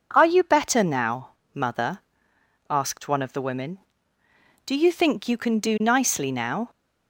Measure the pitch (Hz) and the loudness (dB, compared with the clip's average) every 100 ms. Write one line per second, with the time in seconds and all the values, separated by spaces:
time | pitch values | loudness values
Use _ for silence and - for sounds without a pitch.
0 | _ 262 330 359 359 302 - 240 185 135 | _ 4 6 4 4 0 2 0 2 0
1 | 113 123 127 _ _ 143 127 117 120 190 | -2 -4 -10 _ _ -6 -4 -2 -4 -6
2 | _ _ _ _ _ _ _ 147 135 - | _ _ _ _ _ _ _ -2 -2 -8
3 | - 143 131 143 131 127 135 190 _ _ | -4 -2 -2 -4 -6 -6 -8 -14 _ _
4 | _ _ _ _ _ _ - 277 339 339 | _ _ _ _ _ _ -6 2 2 4
5 | 330 214 - 240 240 220 220 214 220 254 | 0 0 -4 -2 0 0 0 0 2 2
6 | 254 - 139 127 117 160 240 _ _ _ | 2 -2 -4 -4 -4 -4 -6 _ _ _